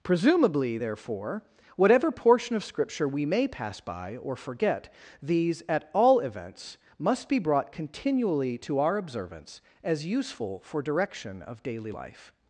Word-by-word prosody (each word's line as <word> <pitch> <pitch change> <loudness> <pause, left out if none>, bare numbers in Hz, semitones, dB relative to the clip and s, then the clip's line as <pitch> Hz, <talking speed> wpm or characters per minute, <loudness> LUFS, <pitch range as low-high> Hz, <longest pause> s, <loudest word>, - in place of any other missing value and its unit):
Presumably, 180 - +4
therefore, 110 - -6 0.3
whatever 240 - +7
portion 240 -2 +4
of 210 - -2
Scripture 155 -2 -2
we 145 +1 -2
may 245 - +2
pass 105 - -9
by 90 +7 -9
or 130 +1 -6
forget, 125 0 -3 0.3
these 170 +2 0
at 155 -2 -1
all 245 +6 +7
events, - - -9 0.2
must 250 +1 -1
be 275 -3 +3
brought 150 - +1
continually 160 - -1
to 140 +3 -3
our 160 +7 +2
observance 95 - -9 0.2
as 160 -2 -2
useful 185 - -4
for 150 -2 -5
direction 150 - -3
of 115 +3 -15
daily 115 -4 -7
life. 105 -4 -13
155 Hz, 145 wpm, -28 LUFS, -, 0.3 s, whatever